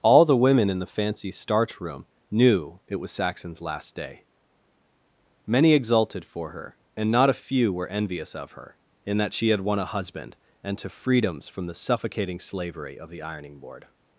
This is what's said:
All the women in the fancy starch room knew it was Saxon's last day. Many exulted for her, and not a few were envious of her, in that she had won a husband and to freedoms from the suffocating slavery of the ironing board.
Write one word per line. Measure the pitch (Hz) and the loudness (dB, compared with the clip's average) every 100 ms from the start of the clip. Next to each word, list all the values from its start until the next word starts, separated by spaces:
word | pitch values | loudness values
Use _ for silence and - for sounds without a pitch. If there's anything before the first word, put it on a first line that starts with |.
All | 110 135 | 8 8
the | 165 127 | 8 6
women | 127 135 101 | 6 6 4
in | 92 | 0
the | 90 | -4
fancy | - 104 101 98 | -4 -4 -4 -8
starch | 87 - 107 113 - | -10 -2 0 0 -4
room | 87 69 - _ _ | -10 -10 -16 _ _
knew | 107 123 98 73 87 _ | 4 6 6 0 -14 _
it | 98 | -8
was | 92 | -6
Saxon's | - 90 87 90 80 | -4 -4 -4 -12 -10
last | 82 76 - - | -8 -8 -10 -12
day. | 71 - _ _ _ _ _ _ _ _ _ _ _ _ - | -12 -14 _ _ _ _ _ _ _ _ _ _ _ _ -2
Many | 123 160 | 4 6
exulted | 151 113 113 110 95 | 4 4 2 2 -4
for | - 87 80 | -10 -10 -10
her, | 80 - _ _ - | -12 -16 _ _ -4
and | 107 | 2
not | 120 139 | 4 4
a | |
few | 127 - 135 113 | 2 -2 0 2
were | 90 90 | 0 -4
envious | 101 104 85 78 | -4 -2 -4 -8
of | - 69 | -12 -12
her, | - 62 _ _ _ - | -16 -20 _ _ _ -4
in | 104 | -2
that | 104 | -2
she | - 113 | 0 0
had | 104 | 2
won | 95 101 | 0 -2
a | 90 | -2
husband | 104 95 - 58 - _ _ | -6 -8 -12 -14 -18 _ _
and | 95 98 | -8 -6
to | 98 | -8
freedoms | - - 127 104 78 - | -6 2 4 2 -4 -10
from | - 87 | -8 -8
the | |
suffocating | 85 - 120 113 - 92 87 | -6 -4 -2 -2 -4 -4 -6
slavery | - 95 87 80 71 69 | -8 -6 -6 -8 -12 -12
of | 78 | -14
the | 85 | -12
ironing | 78 80 71 71 | -12 -12 -14 -16
board. | 65 65 - _ _ | -18 -18 -20 _ _